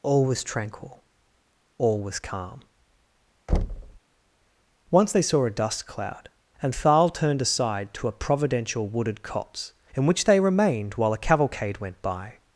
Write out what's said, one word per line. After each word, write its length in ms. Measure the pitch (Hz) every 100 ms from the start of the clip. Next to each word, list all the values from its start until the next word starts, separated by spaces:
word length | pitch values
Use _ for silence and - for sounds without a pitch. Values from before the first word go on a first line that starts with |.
All 220 | - 143
was 180 | 131 127
tranquil. 600 | - 117 104 - - - _ _ _ _ _ _ _ -
All 240 | 117 104
was 180 | 101 -
calm. 440 | - 98 92 135 _ _ _ _ _ _ _ _ - - - - - - _ _ _ _ _ _ _ _ _
Once 220 | 170 208
they 120 | 202
saw 240 | 160 151 120
a 60 |
dust 360 | 104 110 - -
cloud, 420 | - 98 - - _ _ _
and 140 | 139 -
Thal 340 | 156 151 170
turned 320 | - 151 143
aside 520 | 143 - 120 101 101 -
to 120 | 117
a 60 |
providential 760 | - - 143 147 123 113 117 104
wooded 360 | 117 113 107
copse, 500 | - 107 - - - _ _
in 120 | - 139
which 180 | 175
they 160 | - 196
remained 540 | 190 185 208 117 104
while 180 | 110 107
a 60 | 107
cavalcade 600 | - 156 139 - 104 98
went 240 | 98 90
by. 340 | 98 92 98 - _